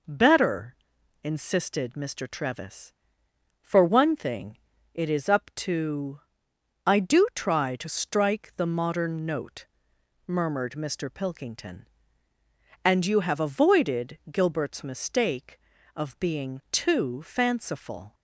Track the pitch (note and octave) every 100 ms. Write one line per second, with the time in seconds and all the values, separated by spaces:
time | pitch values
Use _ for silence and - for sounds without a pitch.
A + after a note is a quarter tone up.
0 | - C#3+ C4 D#4+ F#3 F#2+ A#2 _ _ _
1 | _ _ D3+ D#3 - F#3 - D#3+ B2+ D3
2 | C#3 - B2+ - C#3+ B2 G2 - - _
3 | _ _ _ _ _ _ _ G3+ F3 A3+
4 | D4+ D#4 C#3+ A2 F#2+ G#2 _ _ _ -
5 | D#3+ D3 C#3+ G3+ - - - E3+ D#3 D3
6 | C#3 C#3+ _ _ _ _ _ _ - G3+
7 | F#3 D#4+ A4 - - D#3+ C3 B2+ E3 -
8 | - G#3 G3+ G#3+ - - E3+ E3+ E3+ E3+
9 | E3 D#3+ D#3+ C#3+ - - - _ _ _
10 | _ _ - F3+ E3+ C#3+ B2+ D3+ D3+ -
11 | C3+ - F#3+ E3 B2+ A2+ G2+ F2+ - _
12 | _ _ _ _ _ _ _ _ F#3 F#3
13 | F3 G#3+ F3 D3 D3+ C3+ D#4+ G4 F3 A#2+
14 | B2 - - G3 F3+ D#3 C#3+ - C#3 B2+
15 | - B3 G#3+ B2+ - - _ _ _ -
16 | D3 - F3 D#3 C3+ C3+ _ - - D#4
17 | C#3 B2 D#3 - B3 A#3+ - D3 - G2+
18 | G2+ _